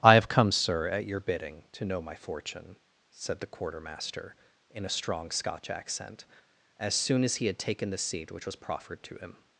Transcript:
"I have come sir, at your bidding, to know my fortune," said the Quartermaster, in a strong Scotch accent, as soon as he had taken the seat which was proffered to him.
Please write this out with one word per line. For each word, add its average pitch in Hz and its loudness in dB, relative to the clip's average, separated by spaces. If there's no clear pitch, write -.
"I 113 12
have 110 8
come 107 6
sir, 82 0
at 101 -2
your 98 -4
bidding, 78 -4
to - -6
know 92 -2
my 80 -10
fortune," 82 -10
said - -6
the 104 -4
Quartermaster, 80 -8
in 101 -8
a 95 -6
strong 82 -4
Scotch - -4
accent, - -10
as 104 -2
soon 127 2
as 123 0
he 117 0
had 92 0
taken 101 -2
the 95 -4
seat 80 -6
which 90 -8
was 95 -8
proffered - -8
to - -14
him. 90 -14